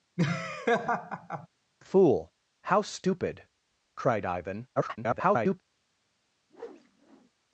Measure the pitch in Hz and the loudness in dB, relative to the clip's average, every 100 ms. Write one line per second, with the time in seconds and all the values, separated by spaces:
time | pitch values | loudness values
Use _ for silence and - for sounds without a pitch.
0 | _ - 151 175 - - - 233 - 226 | _ -2 0 0 -6 -4 0 0 0 -4
1 | - - - - - _ _ _ - 190 | -4 -14 -12 -14 -14 _ _ _ 2 6
2 | 175 95 76 _ _ _ - 190 208 - | 6 4 -2 _ _ _ 0 0 0 -4
3 | 185 185 82 - - _ _ _ _ - | -2 0 -4 -6 -18 _ _ _ _ -2
4 | 135 110 95 90 90 101 127 - - - | 0 0 -2 -4 -6 -10 -4 -4 -4 -4
5 | 110 - 180 202 143 190 _ _ _ _ | -4 0 2 4 2 0 _ _ _ _
6 | _ _ _ _ _ - - - _ _ | _ _ _ _ _ -18 -18 -18 _ _
7 | _ - _ _ _ | _ -20 _ _ _